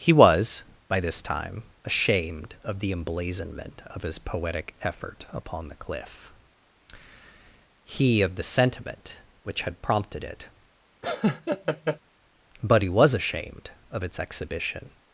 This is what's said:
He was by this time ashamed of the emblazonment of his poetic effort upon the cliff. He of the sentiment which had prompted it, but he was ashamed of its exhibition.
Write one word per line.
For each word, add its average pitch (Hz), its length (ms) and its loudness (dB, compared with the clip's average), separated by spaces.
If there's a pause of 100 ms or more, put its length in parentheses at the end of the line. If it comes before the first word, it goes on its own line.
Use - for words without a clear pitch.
He 170 120 6
was 104 500 8 (240)
by 95 120 -2
this 85 220 0
time 78 400 -8 (240)
ashamed 82 760 -2
of 98 160 -6
the 98 120 -2
emblazonment 87 920 -6
of - 160 -12
his 82 160 -4
poetic 82 640 -6
effort - 500 -8
upon - 360 -8
the - 80 -16
cliff. - 580 -12 (1500)
He 117 400 2
of 92 100 0
the 92 80 -8
sentiment - 800 0 (220)
which - 180 -6
had - 220 -8
prompted 104 400 -2
it, - 240 -14 (2250)
but 107 220 4
he 92 60 -2
was 120 260 6
ashamed - 560 -8 (180)
of 95 140 -6
its - 160 -6
exhibition. - 720 -6 (220)